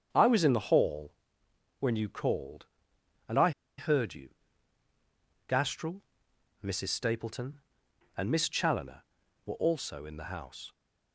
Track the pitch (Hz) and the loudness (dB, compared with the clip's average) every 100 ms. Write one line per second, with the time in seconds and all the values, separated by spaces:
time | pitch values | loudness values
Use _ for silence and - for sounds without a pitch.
0 | _ 135 220 226 160 117 - 151 95 76 | _ 4 6 6 6 4 4 4 4 -2
1 | 73 _ _ _ _ _ _ _ 131 110 | -10 _ _ _ _ _ _ _ 0 0
2 | 104 - 135 92 69 76 - _ _ _ | -2 -2 0 0 -4 -14 -20 _ _ _
3 | _ _ - 120 170 - _ - - 143 | _ _ -2 2 2 0 _ -10 0 0
4 | 113 69 67 _ _ _ _ _ _ _ | 0 -8 -16 _ _ _ _ _ _ _
5 | _ _ _ _ - 131 143 - 160 190 | _ _ _ _ -2 0 0 -4 -8 -8
6 | _ _ _ _ _ _ 98 95 95 - | _ _ _ _ _ _ -6 -4 -4 -2
7 | 117 113 113 - 127 139 _ _ _ _ | -2 -2 -4 -6 -8 -10 _ _ _ _
8 | _ - 98 156 - - - 110 65 65 | _ -4 0 0 0 0 0 0 -4 -16
9 | _ _ _ _ - - 170 165 - 73 | _ _ _ _ -10 0 0 0 -6 -8
10 | 76 78 82 90 67 - - _ _ _ | -8 -10 -8 -8 -10 -16 -18 _ _ _
11 | _ | _